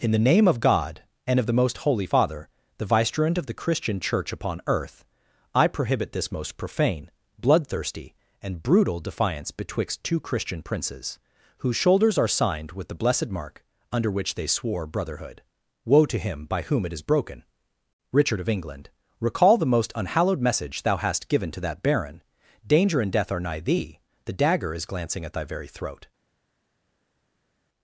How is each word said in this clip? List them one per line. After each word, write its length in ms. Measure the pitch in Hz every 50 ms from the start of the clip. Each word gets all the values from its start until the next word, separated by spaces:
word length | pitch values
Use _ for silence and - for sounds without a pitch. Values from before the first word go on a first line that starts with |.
"In 80 | - 110
the 200 | 107 107 110 123
name 180 | 160 208 220
of 120 | 190 143 117
God, 440 | - 135 107 85 73 78 76 - _ _ _ _ _
and 120 | - 127 127
of 60 | 113
the 80 | 110 117
most 240 | 123 127 123 -
holy 300 | - - 147 127 104 98
Father, 440 | - - 131 110 78 78 76 78 _ _ _ _ _ _
the 100 | - 113
vicegerent 500 | 95 113 110 117 - - - 156 160 170
of 100 | 170 147
the 120 | - 110 -
Christian 400 | - - 165 - - 120 101 92
Church 320 | - - - 98 87 -
upon 300 | - - - 95 85 85 _
earth, 400 | - 127 82 71 - - - _ _ _ _ _ _ _ _ _ _
I 140 | _ 123 147
prohibit 460 | 170 - - 127 104 135 110 110 -
this 180 | - 95 - -
most 260 | 92 80 76 - -
profane, 540 | - - 87 - - 151 123 87 76 73 - _ _ _ _ _
bloodthirsty, 800 | - 104 127 147 170 147 - 95 87 78 - - - 67 67 _ _ _ _ _ _
and 220 | - 98 92 82
brutal 380 | - 123 165 220 196 104 85 85
defiance 500 | 82 92 - - 113 95 82 73 73 -
betwixt 540 | - - - - - - 98 - - - -
two 160 | - 165 160
Christian 420 | - - 131 110 - - 92 82
princes, 560 | - - 113 87 71 - 67 65 - - - _ _ _ _ _ _ _ _ _
whose 160 | - 123 117
shoulders 420 | - - 180 185 196 214 226 196
are 120 | - 120 110
signed 420 | - - 131 98 82 78 78 78
with 160 | 82 98 90
the 80 | - -
blessed 320 | 80 107 120 123 - 160
mark 380 | 120 98 87 76 73 _ - _ _ _ _ _ _
under 180 | - 120 113 110
which 260 | 95 98 92 - -
they 120 | - 80
swore 400 | 80 - - - 117 104 87 80
brotherhood. 560 | 78 - 107 85 78 76 78 78 65 64 - _ _ _ _ _ _ _ _ _
Woe 200 | 113 131 156 156
to 140 | - - 98
him 280 | 82 104 78 73 76
by 160 | - - 87
whom 220 | 87 - 151 120 95
it 80 | 85
is 100 | 82 78
broken! 400 | - - 151 151 - - 71 62 _ _ _ _ _ _ _ _ _ _ _ _ _ _
Richard 260 | - 139 139 - 117 92
of 100 | 85 110
England, 420 | 110 95 73 73 69 69 69 - _ _ _ _ _ _
recall 380 | 110 117 - - 180 190 226
the 100 | 220 170
most 240 | 131 123 120 110 - -
unhallowed 440 | 117 98 87 - 170 175 190 190 143
message 420 | 123 123 110 - 76 71 - -
thou 140 | - 110 101
hast 300 | 90 - 98 92 - -
given 240 | _ 147 127 98 82
to 100 | - -
that 220 | 87 82 78 -
baron. 400 | - 139 147 113 80 71 76 85 _ _ _ _ _ _ _ _ -
Danger 360 | - 143 165 196 196 165 135
and 100 | 107 98
death 220 | 92 107 92 -
are 80 | 101 87
nigh 180 | 87 87 80 78
thee! 400 | 80 113 170 175 71 69 - _ _ _ _ _ _
the 60 | -
dagger 400 | 98 - 139 156 180 156 104 80
is 120 | 80 82 -
glancing 400 | - 98 90 85 80 - 92 82
at 80 | 73
thy 100 | - 80
very 240 | 76 73 78 76 73
throat! 400 | 71 - - 90 76 69 - - _ _ _ _ _ _ _ _ _ _ _ _ _ _ _ _ _ _ _ _ _ _ _ _ _ _ _ _ _ _ _ _ _ _ _